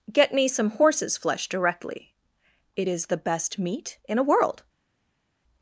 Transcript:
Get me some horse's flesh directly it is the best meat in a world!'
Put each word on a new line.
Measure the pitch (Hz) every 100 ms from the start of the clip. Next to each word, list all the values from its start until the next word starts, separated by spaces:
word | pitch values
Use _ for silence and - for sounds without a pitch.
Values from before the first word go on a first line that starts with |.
| -
Get | 247 277
me | 269 262
some | - 214
horse's | - 302 294 - -
flesh | 165 - -
directly | 190 175 170 - - - _ _ _ _ _ _
it | - 185
is | 175 -
the | 185
best | 175 165 - -
meat | 175 247 - - -
in | 214
a |
world!' | 277 403 - - _ _ _ _ _ _ _ _ _ _